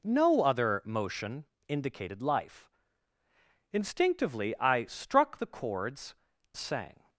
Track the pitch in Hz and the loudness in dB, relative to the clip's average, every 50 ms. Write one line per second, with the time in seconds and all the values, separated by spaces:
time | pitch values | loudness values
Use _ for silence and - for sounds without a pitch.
0 | - 208 240 285 320 339 330 254 151 139 123 120 120 110 101 98 - 110 110 110 | -2 0 2 4 6 6 6 6 4 4 4 4 2 2 2 0 -2 -2 -2 -2
1 | 101 92 - - 107 104 120 147 151 _ _ _ _ - 147 147 135 135 - - | -2 -2 -4 -6 -6 -6 -8 -10 -12 _ _ _ _ -4 -4 -4 -4 -4 -6 -6
2 | 101 90 101 101 123 147 143 113 78 - - - - _ _ _ _ _ _ _ | -8 -8 -8 -6 -2 0 0 0 -2 -6 -20 -20 -20 _ _ _ _ _ _ _
3 | _ _ _ _ _ _ _ _ _ _ _ _ _ _ - 208 202 - - - | _ _ _ _ _ _ _ _ _ _ _ _ _ _ -4 -4 -4 -4 0 2
4 | 349 370 349 - 277 165 123 110 101 107 110 - 117 131 127 123 113 - - - | 2 2 2 0 -2 -2 -2 -2 -4 -4 -2 0 2 2 2 2 0 -6 -12 -16
5 | - _ - 269 294 - - - 233 - - - - 117 101 92 95 120 139 - | -10 _ 4 4 4 4 -2 -10 -10 -10 -8 -8 -6 -4 -4 -4 -4 -6 -6 -10
6 | - - - _ _ _ _ _ _ _ - - - - 151 123 92 69 - _ | -16 -18 -18 _ _ _ _ _ _ _ -14 -14 -6 -6 -6 -6 -6 -10 -16 _
7 | _ _ _ | _ _ _